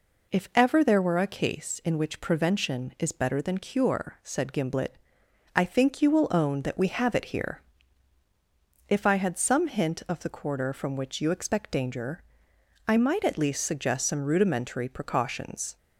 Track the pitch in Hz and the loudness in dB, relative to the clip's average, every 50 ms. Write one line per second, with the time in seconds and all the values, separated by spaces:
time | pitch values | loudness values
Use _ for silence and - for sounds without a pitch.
0 | _ _ _ _ _ _ - 190 - - _ 226 247 247 - 320 302 247 208 196 | _ _ _ _ _ _ -4 -4 -4 2 _ 4 4 6 6 4 6 6 6 4
1 | 185 180 170 175 196 202 - - - - - 156 - - - - _ 170 165 151 | 4 2 2 2 0 0 -2 -2 -2 -2 -2 -4 -8 -10 -10 -4 _ -2 0 0
2 | 156 156 - - - - 175 151 160 170 196 202 - - 139 123 127 135 - - | 0 -2 -4 -10 -2 -2 0 2 2 0 0 0 0 -4 -4 -4 -6 -8 -6 -4
3 | 170 151 - _ 131 127 135 139 - 185 180 190 - - - 262 262 196 131 - | -4 -4 -2 _ -2 0 0 -2 -2 -2 -4 -6 -6 -4 0 0 2 2 0 -2
4 | - - - _ _ - - - 131 135 - 147 135 127 131 131 - - - _ | -4 -8 -14 _ _ -8 -4 -4 -4 -2 -2 -2 -2 0 -2 -2 -4 -4 -8 _
5 | _ _ _ _ _ _ _ _ _ _ _ - 180 - - 247 254 277 269 - | _ _ _ _ _ _ _ _ _ _ _ 2 2 4 4 4 4 4 2 2
6 | 302 294 302 311 302 - - 170 156 143 143 139 135 156 - - 190 185 - - | 2 4 4 4 2 4 2 2 2 2 0 -2 -4 -4 -2 -2 -2 -2 0 -2
7 | 247 247 - - - - - - - - - - _ _ _ _ _ _ _ _ | -2 0 0 -2 -4 -2 -4 -4 -4 -6 -8 -14 _ _ _ _ _ _ _ _
8 | _ _ _ _ _ _ _ _ _ _ _ _ _ _ _ _ _ - 202 202 | _ _ _ _ _ _ _ _ _ _ _ _ _ _ _ _ _ -2 -2 2
9 | - 208 196 190 196 185 170 - - - 247 302 359 294 - 208 175 156 165 - | 4 2 2 4 2 -2 -2 -2 2 2 4 2 2 0 0 0 0 0 0 -4
10 | - - 175 - - 170 - - - 151 143 131 131 131 139 - - 139 139 135 | -4 -6 -6 -4 -4 -8 -8 -4 -4 -4 -2 -2 -2 -4 -4 -4 -6 -4 -4 -4
11 | 135 - - - 151 156 180 - - - 220 208 - _ - 147 127 127 123 127 | -6 -6 -6 -2 0 0 0 -2 -2 -2 -2 -2 -2 _ -4 -2 -2 -2 -4 -6
12 | 117 123 160 - - _ _ _ _ _ _ _ _ _ _ _ _ - 220 226 | -6 -8 -8 -10 -14 _ _ _ _ _ _ _ _ _ _ _ _ 2 2 4
13 | 240 269 330 427 415 - - - 151 143 139 - - - 165 135 - 131 123 135 | 4 2 0 2 0 0 0 2 0 0 0 -2 -4 -4 -6 -2 0 -2 -2 0
14 | - - 160 147 139 143 156 180 202 196 143 117 123 - - 127 123 127 _ - | -2 -2 -2 -2 -2 0 2 2 2 2 2 -2 -4 -6 -6 -6 -6 -6 _ -10
15 | - - - 135 120 127 - - - - - - - - - _ _ _ _ | -8 -2 -2 -2 -2 -2 -6 -10 -10 -10 -10 -10 -10 -10 -10 _ _ _ _